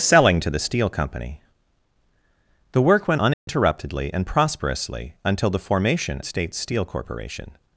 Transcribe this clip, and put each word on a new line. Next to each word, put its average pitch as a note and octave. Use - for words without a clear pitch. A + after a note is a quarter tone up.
SELLING A#2
TO D#2+
THE D2
STEEL A2+
COMPANY C#2
The C3
work G3
went D#3+
uninterruptedly F2
and F#2
prosperously D2
until G2
the F#2
formation G2
States E2+
Steel A2+
Corporation. -